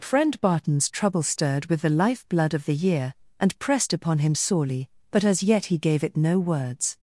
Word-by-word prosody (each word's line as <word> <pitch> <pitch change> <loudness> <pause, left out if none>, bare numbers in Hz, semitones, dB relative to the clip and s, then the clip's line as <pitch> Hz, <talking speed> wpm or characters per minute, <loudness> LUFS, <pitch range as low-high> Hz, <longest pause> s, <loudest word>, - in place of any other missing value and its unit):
Friend 280 -1 +1
Barton's 155 -7 +2
trouble 195 -5 -1
stirred 145 0 -1
with 165 -2 -1
the 160 - +2
life 195 +11 +1
blood 160 -3 0
of 150 -2 -3
the 150 - 0
year, 145 -6 -1 0.3
and 190 -1 +1
pressed 275 -8 +1
upon 165 -2 -1
him 155 +1 +1
sorely; 135 -6 -1 0.2
but 210 -2 +2
as 200 -4 +3
yet 205 0 +3
he 180 -3 -1
gave 155 -1 0
it 160 - -3
no 160 +4 +2
words. 145 -9 -2
165 Hz, 200 wpm, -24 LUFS, 150-195 Hz, 0.3 s, as